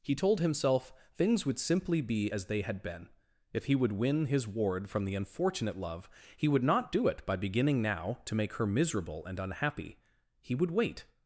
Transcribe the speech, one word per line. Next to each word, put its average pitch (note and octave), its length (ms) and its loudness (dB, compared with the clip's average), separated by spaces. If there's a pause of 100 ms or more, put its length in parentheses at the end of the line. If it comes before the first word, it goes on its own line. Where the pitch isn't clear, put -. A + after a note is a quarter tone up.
He C#3+ 140 0
told F#3+ 240 2
himself D3 540 2 (200)
things G#3+ 320 2
would B2+ 140 0
simply E3+ 420 0
be G#2+ 300 0
as G2+ 180 -4
they G#2+ 140 0
had G2 200 -4
been. E2+ 280 -10 (440)
If A2+ 120 -2
he C#3 100 2
would B2+ 180 2
win C#3 340 2
his B2+ 200 0
ward G2+ 440 -2
from G2+ 140 0
the G2 100 -2
unfortunate G#2 640 -2
love, F2 320 -8 (260)
he D3+ 120 0
would C#3 140 4
not F3 300 2
do A#3 140 2
it - 180 0
by G2 120 0
beginning A#2 440 2
now G#2 460 -2
to - 80 -4
make G#2+ 200 0
her A2+ 120 0
miserable G2 580 0
and F#2+ 140 -6
unhappy. F#2+ 600 -6 (420)
He - 140 -4
would E3 160 0
wait - 360 -2 (180)